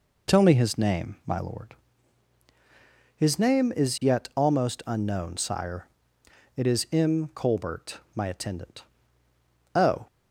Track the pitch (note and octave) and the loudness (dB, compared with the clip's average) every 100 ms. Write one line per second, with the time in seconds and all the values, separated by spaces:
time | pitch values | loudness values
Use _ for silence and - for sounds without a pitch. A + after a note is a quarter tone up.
0 | _ _ - G3 G3 C3 A#2 - G#2+ F2+ | _ _ 2 6 8 6 4 2 0 0
1 | F2 G2 - F2+ F2+ - A#2 - _ _ | -4 -12 -6 -6 -6 -10 -14 -20 _ _
2 | _ _ _ _ _ _ _ _ _ _ | _ _ _ _ _ _ _ _ _ _
3 | _ _ D#3 D3 A3+ C4+ B3 F#3 C3+ - | _ _ 0 2 2 2 0 0 -2 0
4 | C3 A#2+ - - D3 C#3+ B2 - - A2 | 0 0 -2 0 2 2 0 -4 -6 -4
5 | G#2 G2+ E2+ F2 - F2+ F2+ F2+ - _ | -2 -4 -6 -8 -6 -6 -6 -8 -12 _
6 | _ _ _ _ _ - B2 A#2+ - D#3+ | _ _ _ _ _ -2 0 0 0 0
7 | D#3+ D#3+ D#3 - B2+ G#2+ F2+ E2 - - | 0 0 -4 -4 -2 0 -4 -10 -14 -20
8 | _ A2 G2 F#2 G#2 F2+ - - _ _ | _ -8 -6 -6 -8 -10 -12 -20 _ _
9 | _ _ _ _ _ _ _ F3+ E3 - | _ _ _ _ _ _ _ 2 2 0
10 | - _ _ | -8 _ _